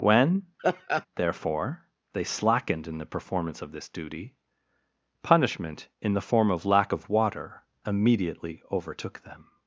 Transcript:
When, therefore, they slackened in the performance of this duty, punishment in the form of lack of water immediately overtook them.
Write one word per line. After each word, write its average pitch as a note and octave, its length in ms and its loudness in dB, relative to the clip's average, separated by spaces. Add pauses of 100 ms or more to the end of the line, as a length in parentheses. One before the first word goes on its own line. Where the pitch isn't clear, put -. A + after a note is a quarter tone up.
When, C3 460 4 (680)
therefore, F2 720 -4 (240)
they F#2 100 -4
slackened G#2+ 640 -2
in D#2+ 140 -6
the D#2 100 -10
performance E2+ 500 -4
of D2+ 120 -10
this D#2 160 -12
duty, D#2+ 480 -10 (880)
punishment A2+ 640 0 (120)
in G#2 140 0
the G2 80 0
form A2 300 2
of E2+ 120 -2
lack G2 300 4
of D#2+ 160 -6
water G#2 540 -2 (240)
immediately G2+ 720 0 (100)
overtook E2 500 -6
them. - 320 -20 (140)